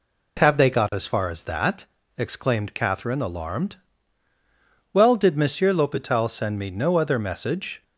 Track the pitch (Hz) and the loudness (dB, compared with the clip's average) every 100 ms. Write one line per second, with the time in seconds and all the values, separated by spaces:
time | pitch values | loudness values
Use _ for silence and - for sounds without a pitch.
0 | _ _ _ - 151 143 135 117 107 98 | _ _ _ 2 4 6 4 4 0 -2
1 | - 104 92 82 - 78 123 - - _ | -2 -2 -2 -6 -6 -2 -2 -4 -16 _
2 | _ - 117 - 135 113 104 - 110 95 | _ -8 -6 -4 -2 -2 -4 -4 -4 -2
3 | 120 139 104 87 82 101 190 - _ _ | -4 -4 -4 -6 -6 -4 -6 -8 _ _
4 | _ _ _ _ _ _ _ _ _ 190 | _ _ _ _ _ _ _ _ _ 4
5 | 226 233 196 147 143 - 190 180 143 147 | 6 6 2 2 -2 2 0 2 0 -2
6 | - 120 113 - 107 104 98 92 147 175 | 0 0 0 -2 -4 -4 -6 -2 0 0
7 | 151 127 104 85 - 180 - - _ | 2 0 -2 -4 -4 -4 -6 -14 _